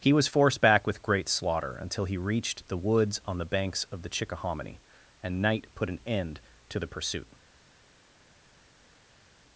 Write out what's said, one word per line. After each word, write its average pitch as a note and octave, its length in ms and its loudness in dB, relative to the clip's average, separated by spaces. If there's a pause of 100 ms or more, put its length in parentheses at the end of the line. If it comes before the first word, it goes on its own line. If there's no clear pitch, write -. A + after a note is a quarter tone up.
He C3+ 120 6
was D3+ 140 6
forced C#3+ 340 4
back G#2+ 260 8
with - 160 -4
great G2 260 0
slaughter D#2+ 460 -2
until F#2+ 300 -4
he F#2+ 120 -4
reached G#2 520 -4
the F#2+ 80 -2
woods G#2 480 2
on F#2 120 -4
the E2+ 80 -2
banks F#2+ 460 -2
of F2 100 -10
the - 80 -10
Chickahominy, E2 720 -6 (420)
and F#2 220 -2
night A2 320 2
put F#2+ 160 -4
an F2+ 160 -8
end F#2 340 -4 (300)
to G#2 100 -4
the E2 80 -4
pursuit. - 420 -8 (2250)